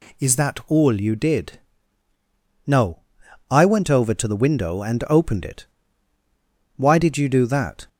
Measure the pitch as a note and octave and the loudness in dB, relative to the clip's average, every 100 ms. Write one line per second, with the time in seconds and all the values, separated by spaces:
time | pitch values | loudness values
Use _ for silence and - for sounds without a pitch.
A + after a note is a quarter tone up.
0 | - _ C3+ B2 C#3+ - - D#3 D3 G#2 | -20 _ -2 0 -2 -6 -2 2 2 2
1 | G#2 A2 D#3 C3+ D2+ - _ _ _ _ | -2 -2 -2 -2 -6 -20 _ _ _ _
2 | _ _ _ _ _ _ - C#3 G2+ D#2+ | _ _ _ _ _ _ -2 0 0 -6
3 | _ _ - - _ C3+ F#3 G#3+ E3+ C3+ | _ _ -20 -20 _ 4 4 2 2 0
4 | A2+ A2 G#2+ G2+ C3+ C#3+ E2 F#2 G#2 A#2 | 0 -2 -4 0 0 0 -4 -6 -4 -6
5 | - D#3 E3 G2+ - - - _ _ _ | 2 0 2 -6 -6 -16 -20 _ _ _
6 | _ _ _ _ _ _ _ - C3+ E3 | _ _ _ _ _ _ _ -2 2 4
7 | E3 C#3+ C#3+ B2+ A#2+ C#3 G2 - - | 2 -2 0 0 2 -2 -4 -10 -20